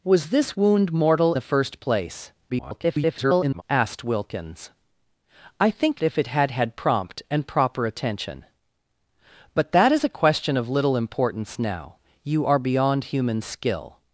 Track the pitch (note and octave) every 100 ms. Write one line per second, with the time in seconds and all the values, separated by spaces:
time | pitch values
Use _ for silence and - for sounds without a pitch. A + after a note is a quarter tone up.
0 | F3+ F#3 D#3 C4 C#4+ - G#3 G#3 F#3+ E3
1 | D#3 D#3+ E3 C#3+ - C#3 C3 - - G#2+
2 | E2+ - - _ _ B2+ B2+ - E3 D3+
3 | D#3+ - C3+ F3+ D3 G#2+ - C#3 A2+ -
4 | A#2 A2 G2+ G2 E2 D#2+ - _ _ _
5 | _ _ _ _ - _ G#3+ - - C#4+
6 | D#3+ D#3 A#2+ C#3+ C#3 B2 A#2 - D#3 A2+
7 | F#2 - - D3+ C#3+ - B2+ - A2+ -
8 | B2+ G#2 - C#2 - _ _ _ _ _
9 | _ _ _ - - - D3+ F3 A#3+ D4+
10 | C#4+ - D#3 D3+ - C3+ A#2 C#3 C#3 B2+
11 | A2+ - B2 G#2 G#2+ - A2+ F2 D2 -
12 | _ _ C#3+ D#3 C3+ C#3+ B2+ C3 C3+ C#3
13 | - C#3 B2 A2+ - - B2 F2 - -
14 | _